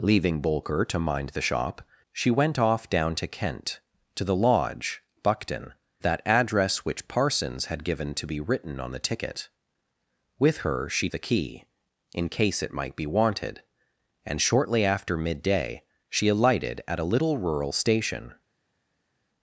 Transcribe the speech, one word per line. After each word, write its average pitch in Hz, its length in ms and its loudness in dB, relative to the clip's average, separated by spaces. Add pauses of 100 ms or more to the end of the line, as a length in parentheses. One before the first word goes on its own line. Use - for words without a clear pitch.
Leaving 90 380 4
Bolker 78 460 0
to - 100 -2
mind 71 320 0
the 73 160 -4
shop, - 380 -2 (280)
she - 200 0
went 143 260 2
off 113 320 2
down 82 240 2
to 82 140 -4
Kent, - 520 -6 (360)
to - 80 -4
the 92 120 2
Lodge, 95 680 0 (180)
Buckton, 69 520 -2 (280)
that 85 240 0
address 107 540 2
which - 280 -6
Parsons 78 580 -2
had 80 180 -6
given 76 320 -2
to - 100 -6
be 73 140 -4
written 78 400 -4
on 64 140 -6
the 65 120 -6
ticket. - 440 -6 (920)
With 147 200 4
her 67 300 -2
she - 200 -2
the 80 80 -6
key, 73 480 -2 (480)
in 85 160 -2
case 104 320 0
it - 100 -6
might 69 240 -6
be 78 100 -4
wanted, 98 580 0 (600)
and 80 160 -4
shortly 113 460 2
after 98 320 0
midday 80 640 -2 (260)
she - 200 0
alighted 104 600 2
at 82 120 -4
a 82 40 0
little 135 320 2
rural 76 380 -2
station. 107 600 -2 (1080)